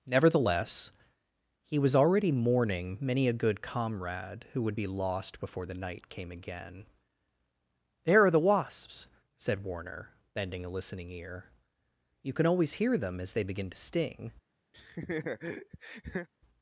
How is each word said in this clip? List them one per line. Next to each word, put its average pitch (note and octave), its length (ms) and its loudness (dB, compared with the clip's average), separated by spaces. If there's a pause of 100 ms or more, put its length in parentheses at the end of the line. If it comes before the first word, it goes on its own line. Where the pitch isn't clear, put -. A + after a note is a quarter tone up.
Nevertheless B2+ 840 4 (720)
he D3 160 -2
was C3+ 160 4
already F3 380 6
mourning A2+ 680 2
many C3 300 2
a A#2 40 2
good A2+ 280 0
comrade F#2+ 880 -6
who C3 100 -2
would A2 140 0
be G#2 140 -2
lost F#2+ 520 -4
before F#2 280 -6
the F2+ 80 -8
night F2+ 340 -8
came F2+ 220 -10
again. F2+ 540 -12 (1200)
"There G3+ 180 6
are F#3 80 6
the D#3+ 80 6
wasps!" - 680 0 (300)
said G2+ 260 -2
Warner, E2+ 460 -8 (240)
bending F#2 300 -6
a F2+ 60 -8
listening F2+ 420 -6
ear. F2 400 -12 (720)
"You C3+ 100 -4
can D#3+ 140 4
always E3+ 260 4
hear A#3 240 2
them F#2 220 -2
as F#2 140 -4
they A2 100 0
begin F#2+ 280 -4
to - 60 -10
sting. - 540 -4 (2250)